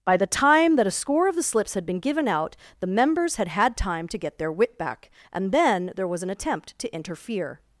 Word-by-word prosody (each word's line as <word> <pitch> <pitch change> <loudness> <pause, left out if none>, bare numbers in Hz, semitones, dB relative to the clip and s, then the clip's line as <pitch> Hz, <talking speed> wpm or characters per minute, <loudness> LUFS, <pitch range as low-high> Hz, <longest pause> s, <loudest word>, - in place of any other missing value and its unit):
By 185 -1 +4
the 195 +1 +1
time 310 - +6
that 230 -6 +4
a - - 0
score 300 - +1
of 390 - 0
the 340 - 0
slips 220 -6 0
had 190 -3 -3
been 180 +1 -4
given 290 - -1
out 155 +1 -1 0.2
the 185 - -4
members 310 - +2
had 205 -4 -2
had 205 +8 +1
time 170 -2 -4
to 220 - -6
get 165 -6 -8
their 160 0 -3
wit 235 +8 0
back, - - -8 0.2
and 190 +2 -4
then 195 - +3
there 190 0 -3
was 175 +1 -5
an 185 - -5
attempt 270 +10 -5
to 240 - -7
interfere. 170 +5 -8
200 Hz, 240 wpm, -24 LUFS, 180-280 Hz, 0.2 s, time